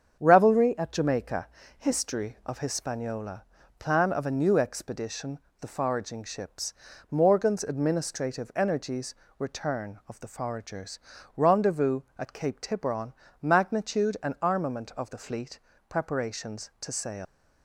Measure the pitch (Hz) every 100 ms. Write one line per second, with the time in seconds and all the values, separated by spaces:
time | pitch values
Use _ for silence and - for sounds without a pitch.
0 | _ _ 156 185 214 220 240 240 165 -
1 | 147 127 - 104 - - - - 285 247
2 | - 117 107 - - 127 143 - 139 117
3 | 117 110 104 92 _ _ _ _ 151 156
4 | 185 147 139 135 165 185 120 - - 120
5 | 113 - 139 143 _ _ - - 131 123
6 | 104 113 107 - 98 - - _ - -
7 | _ 147 175 196 214 202 - 139 147 170
8 | - - 131 131 117 - 196 151 - 127
9 | 123 - _ _ 135 - 156 127 104 104
10 | - - - - 123 117 - 101 95 -
11 | - - - - 160 196 202 156 139 131
12 | _ - 131 - 151 - - 214 135 113
13 | 113 - - _ 147 175 190 220 202 214
14 | 208 208 143 139 175 190 151 120 113 -
15 | 127 110 - 120 123 - _ _ _ 165
16 | 156 139 113 - 113 107 - _ - -
17 | 123 101 95 _ _ _